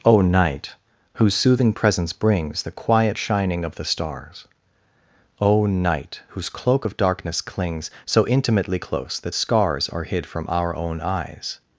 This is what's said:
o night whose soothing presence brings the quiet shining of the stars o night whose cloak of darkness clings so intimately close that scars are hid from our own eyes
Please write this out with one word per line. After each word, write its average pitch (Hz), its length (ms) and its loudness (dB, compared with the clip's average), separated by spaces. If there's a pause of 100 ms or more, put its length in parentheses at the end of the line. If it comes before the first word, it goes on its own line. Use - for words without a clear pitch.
o 113 180 8
night 87 520 2 (400)
whose 107 220 2
soothing 123 380 4
presence 95 380 0
brings 85 520 0
the - 80 -8
quiet 113 480 0
shining 92 440 -2
of 80 120 -6
the 78 100 -10
stars 76 600 -8 (920)
o 104 280 4
night 90 640 -2
whose - 200 -8
cloak - 380 0
of 104 120 -4
darkness 92 440 -2
clings 82 500 -6 (140)
so 110 200 2
intimately 107 540 0
close - 420 -6
that 87 160 -8
scars 90 560 0
are 85 140 -6
hid 85 240 -4
from 82 220 -6
our 85 260 -2
own 82 240 -4
eyes - 600 -6 (200)